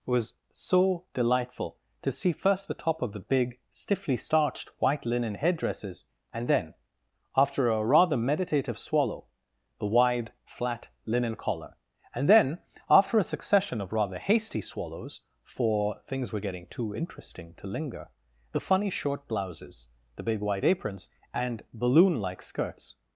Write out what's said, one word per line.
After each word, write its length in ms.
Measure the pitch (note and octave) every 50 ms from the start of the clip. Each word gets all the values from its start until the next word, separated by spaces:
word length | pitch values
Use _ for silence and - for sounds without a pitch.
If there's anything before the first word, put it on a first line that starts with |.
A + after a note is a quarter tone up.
| _
It 60 | -
was 240 | B2 B2 A2+ - - _ _ _
so 560 | - - - - - F3+ F#3+ F#3+ F#3 E3+ _ _ _
delightful 640 | B2+ A#2+ A#2+ B2 B2+ B2 - - - G#2 D#2+ _ _ _ _ _ _
to 100 | - C3+
see 200 | - - - F#3
first 360 | D#3 - - G3 G3 F#3 -
the 60 | - D3
top 300 | - - E3 - - C3
of 100 | G#2+ G2+
the 60 | G#2
big, 400 | F2+ _ C3+ C3 B2+ B2 A#2+ _ _ _
stiffly 480 | - - - - - - - - C3+
starched 520 | - - - - D#3 D3+ C#3 - - - - _ _
white 260 | - C3 D3 D3 -
linen 300 | - B2 B2 A#2+ A2 G#2
headdresses, 720 | - - E3+ F#3 - B2+ G#2+ G2 - - G2 F2+ - - _ _ _ _ _ -
and 140 | A#2 A#2+
then, 260 | C3 D3+ B2 F2 D#2+ - _ _ _ _ _ _ _ _ _ _ _ _
after 320 | C3 C#3+ - - - B2+ A#2+
a 160 | A2 G#2+ G#2+
rather 320 | A2+ C#3 D#3+ F3+ E3 D3+
meditative 600 | A#2+ A2+ B2+ D3 E3+ F3+ - D#3 C#3+ - - - -
swallow, 460 | - - - D3+ C#3 A2+ E2 D2 _ _ _ _ _ _ _ _ _ _ _ _
the 60 | G#2+
wide 460 | G2+ G#2+ A#2+ B2 B2 B2 B2 A2+ A2+ _ _ _
flat 460 | - - - B2 B2 A#2+ A2+ - - _ _ _
linen 300 | A2 A2+ B2 B2 A#2 A2
collar, 400 | - - - F#2 E2 D#2 - - _ _ _ _ _ _ - -
and 120 | A#2+ C#3
then 320 | D3 G#3 A3+ D#3 C3 D#3+ - _ _ _ - _ -
after 280 | D3 F3+ G3 - -
a 60 | A3 F3+
succession 560 | - - - - - - D3+ - - C3+ A2
of 140 | G2 F#2 A2
rather 240 | A2 G#2 F#2 F#2
hasty 440 | F2+ - - G#3 A#3 - - - A2+
swallows, 600 | - - - A2 F2+ D#2+ E2 E2+ G#2 C#3+ - - _ _ _ _ _
for 580 | - - - A#2+ A2+ G#2+ G#2 G#2 G#2 G2+ - _
things 260 | - C3+ C3+ B2+ G#2 -
were 60 | G#2+
getting 280 | G2+ G2 F#2 F2+ F2
too 280 | _ - - A#2 G#2+ G2+
interesting 580 | G#2+ E3 - - - - - - - E3+ E2+ -
to 120 | - -
linger, 420 | G2 G2+ C3+ D#3+ C#3 - D#2 - - _ _ _ _ _ _ _ _
the 80 | - D3
funny 300 | - - F#3+ F#3+ G#3 -
short 380 | - - - C#3+ C#3 C#3+ _
blouses, 640 | - A2+ G#2 F#2+ F#2 E2+ - F2 C#2+ - - - _ _ _ _ _ _
the 80 | - F#2
big 160 | A2+ A2+ G#2
white 240 | G#2 G#2 G2+ G2 A2
aprons 460 | D#3+ F#3+ F#3 - G#2 F#2+ F#2+ - _ _ _ _ _ -
and 300 | B2+ B2 B2+ A#2 A2 - _ -
balloon 460 | A2 A#2+ B2 B2+ D#3 F#3+ F#3+ E3 A#2
like 220 | G2 F#2 F#2 -
skirts. 540 | - - - - A#2+ F2+ - - - - - _ _ _ _